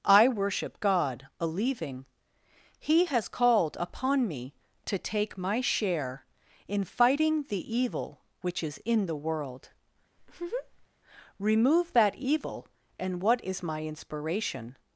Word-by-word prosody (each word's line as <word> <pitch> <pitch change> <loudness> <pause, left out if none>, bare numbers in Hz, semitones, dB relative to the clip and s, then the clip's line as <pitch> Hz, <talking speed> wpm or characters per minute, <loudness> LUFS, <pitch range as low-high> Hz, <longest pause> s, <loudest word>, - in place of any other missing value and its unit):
I 205 +4 +9
worship 200 -6 -1
God 145 - +1
a 170 - 0
leaving 165 - -2 0.7
He 325 +4 +4
has 250 - 0
called 235 -10 +3
upon 260 +8 0
me 135 -3 -7 0.3
to 195 - -1
take 210 +1 -2
my 200 +7 0
share 160 - -1 0.4
in 200 0 0
fighting 290 - +3
the 205 +3 -3
evil 250 0 -2 0.2
which 180 -2 -2
is 150 -2 -5
in 225 -4 +2
the 165 -3 -3
world. 145 -4 -5 1.7
Remove 250 - +3
that 215 -4 +5
evil, 280 +4 -2 0.3
and 185 -1 -3
what 235 +4 +3
is 190 0 -4
my 155 -2 -3
inspiration? 150 - -4
200 Hz, 125 wpm, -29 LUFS, 160-240 Hz, 1.7 s, I